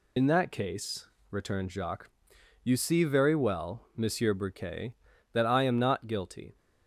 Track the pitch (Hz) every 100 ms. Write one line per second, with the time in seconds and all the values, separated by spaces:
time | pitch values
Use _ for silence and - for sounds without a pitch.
0 | _ 127 135 170 - - 98 95 - -
1 | - _ _ 101 - 98 92 95 85 95
2 | - _ _ - - _ 120 127 - 170
3 | 165 135 143 156 117 92 90 110 _ -
4 | 110 - 110 98 98 - 90 82 110 -
5 | _ _ _ 117 117 131 131 120 127 135
6 | 110 107 87 - - - _ _